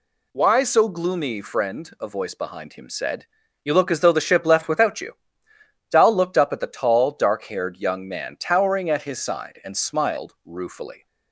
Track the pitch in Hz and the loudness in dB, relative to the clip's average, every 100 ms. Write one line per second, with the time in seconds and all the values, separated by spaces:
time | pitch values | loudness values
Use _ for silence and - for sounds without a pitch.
0 | _ _ _ 131 170 233 269 233 214 170 | _ _ _ 0 4 4 4 2 2 0
1 | 170 185 143 107 101 117 101 113 165 - | -4 -2 -4 -4 -4 -2 -2 -4 -12 -12
2 | 110 101 92 - 80 85 78 - 62 - | -8 -6 -6 -6 -10 -8 -14 -18 -14 -6
3 | 64 76 _ _ _ _ 143 160 185 160 | -6 -6 _ _ _ _ 2 2 2 4
4 | 175 156 - 175 160 160 - 156 220 - | 4 4 2 2 4 2 2 2 2 0
5 | - _ _ _ _ _ _ _ _ 160 | -12 _ _ _ _ _ _ _ _ 4
6 | 196 202 180 160 143 139 110 - 123 117 | 6 4 2 2 2 -2 -6 -2 2 4
7 | 135 143 107 110 - 101 90 90 95 92 | 2 2 0 0 -4 -6 -6 -4 -4 -4
8 | 95 87 67 73 - 180 196 190 175 147 | -8 -10 -10 -12 -2 0 0 -2 -2 -4
9 | 143 131 - 78 - - 98 98 - 151 | -4 -8 -8 -8 -10 -16 -12 -8 -4 -2
10 | 135 69 80 _ - 87 90 - 71 - | -2 -4 -10 _ -14 -10 -10 -10 -12 -14
11 | _ _ _ | _ _ _